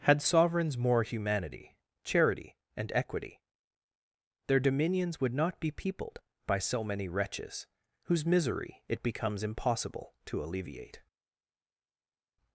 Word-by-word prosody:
Had 145 Hz, 0 st, +6 dB
sovereigns 165 Hz, -1 st, +4 dB
more 120 Hz, -1 st, +4 dB
humanity, 105 Hz, -, -3 dB, 0.3 s
charity, -, -, +2 dB, 0.2 s
and -, -, -5 dB
equity, -, -, -2 dB, 1.1 s
their 135 Hz, 0 st, +5 dB
dominions 160 Hz, +5 st, +1 dB
would 130 Hz, -2 st, +1 dB
not 160 Hz, +7 st, 0 dB
be 160 Hz, -2 st, -1 dB
peopled 190 Hz, +5 st, -6 dB, 0.3 s
by 100 Hz, -, +3 dB
so 110 Hz, +4 st, 0 dB
many 100 Hz, -2 st, -3 dB
wretches, 95 Hz, +3 st, -4 dB, 0.4 s
whose 170 Hz, -3 st, +1 dB
misery 170 Hz, -4 st, +1 dB
it -, -, -3 dB
becomes 110 Hz, -3 st, -2 dB
impossible 115 Hz, +2 st, -2 dB
to -, -, -4 dB
alleviate. 90 Hz, +4 st, -8 dB
125 Hz, 115 wpm, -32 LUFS, 105-160 Hz, 1.1 s, Had